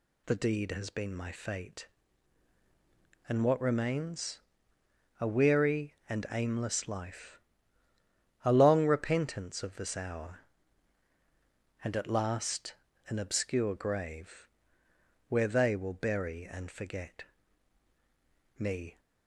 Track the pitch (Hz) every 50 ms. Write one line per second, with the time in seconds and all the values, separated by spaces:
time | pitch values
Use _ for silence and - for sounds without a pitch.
0 | _ _ _ _ _ - 98 98 - 117 110 104 104 95 92 95 101 98 _ 110
1 | 104 101 92 90 87 90 - - - - 101 92 90 - - - - _ _ _
2 | _ _ _ _ _ _ _ _ _ _ _ _ _ _ _ _ _ _ _ _
3 | _ _ _ _ _ - 120 113 113 120 131 127 127 127 117 113 117 120 131 143
4 | 160 165 170 - - - - - _ _ _ _ _ _ _ _ _ _ _ _
5 | _ _ _ _ 117 110 107 123 139 147 147 147 147 147 151 151 147 147 _ _
6 | _ - 113 107 104 - 113 113 117 117 113 117 117 113 - - - - 104 95
7 | 90 90 - - - - - - _ _ _ _ _ _ _ _ _ _ _ _
8 | _ _ _ _ _ _ _ _ - 123 123 127 139 147 156 160 156 151 151 147
9 | - - 160 165 156 - - 104 92 87 - - - 98 - - 98 - - 95
10 | 92 92 85 82 78 87 87 - _ _ _ _ _ _ _ _ _ _ _ _
11 | _ _ _ _ _ _ _ _ _ _ _ _ _ _ _ _ - 110 101 107
12 | - - 113 113 107 110 117 113 - - - - _ - - _ _ _ _ _
13 | _ - 117 107 101 92 - - - - - 123 113 104 95 - - 104 101 101
14 | 90 80 80 80 87 - - - - _ _ _ _ _ _ _ _ _ _ _
15 | _ _ _ _ _ _ 117 117 113 107 107 127 127 117 107 95 95 95 92 90
16 | - 113 104 101 92 85 80 85 87 87 - 92 92 90 - - 104 90 - 95
17 | 87 - _ - - _ _ _ _ _ _ _ _ _ _ _ _ _ _ _
18 | _ _ _ _ _ _ _ _ _ _ _ - 107 101 95 90 85 82 - _
19 | _ _ _ _ _